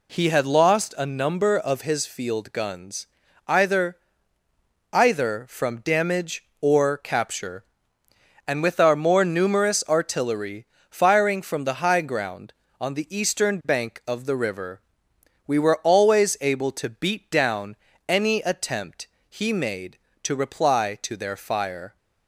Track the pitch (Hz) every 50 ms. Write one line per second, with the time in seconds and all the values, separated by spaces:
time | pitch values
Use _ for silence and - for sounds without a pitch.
0 | _ _ - - 170 160 160 147 131 139 139 156 165 180 202 220 - - - 156
1 | 139 139 135 131 135 151 170 185 202 208 208 185 - 139 139 127 - 156 156 147
2 | - - - - 120 120 113 110 107 - - 117 107 101 95 90 90 98 - -
3 | - _ _ _ _ _ _ _ _ - 156 185 202 185 196 190 180 175 180 _
4 | _ _ _ _ _ _ _ _ _ _ _ _ _ _ _ _ _ _ - 180
5 | 240 254 208 147 127 113 107 107 127 _ - - 143 123 120 117 - 156 160 156
6 | 165 175 175 180 175 165 - - _ _ _ _ - 143 147 147 143 139 143 -
7 | - - 135 120 113 - - - - 92 90 95 _ _ _ _ _ _ _ _
8 | _ _ _ _ _ _ _ _ _ - 143 147 160 180 175 - 170 160 151 147
9 | 156 165 180 190 190 180 165 170 185 202 202 202 202 208 202 - - - 156 160
10 | 165 - - 160 127 120 113 104 104 101 101 104 - _ _ _ _ _ - -
11 | 175 180 202 208 208 202 196 190 175 - - 151 139 131 127 123 165 180 180 180
12 | 160 139 127 110 101 95 90 95 101 - _ _ _ _ _ _ 123 135 139 147
13 | 156 _ 185 208 208 - - - 208 208 202 180 - - 143 123 117 113 _ -
14 | _ - 123 120 131 139 139 127 120 107 98 98 95 90 92 _ _ _ _ _
15 | _ _ _ _ _ _ _ _ _ - 143 147 147 160 160 - - 165 180 202
16 | 208 214 214 214 208 202 - - 143 143 135 131 139 135 - - - 117 113 _
17 | - 185 220 202 _ _ - 156 135 120 110 104 101 101 104 _ _ _ _ _
18 | _ - 175 196 214 220 220 208 - 180 185 _ - - 135 107 98 82 _ -
19 | - _ _ _ _ _ - - 202 226 220 185 143 110 98 92 92 90 _ _
20 | _ _ _ _ - - 143 131 139 135 - - 170 147 131 117 110 101 104 -
21 | - - 117 95 104 98 98 - - - 113 104 101 95 90 87 90 101 _ _
22 | _ _ _ _ _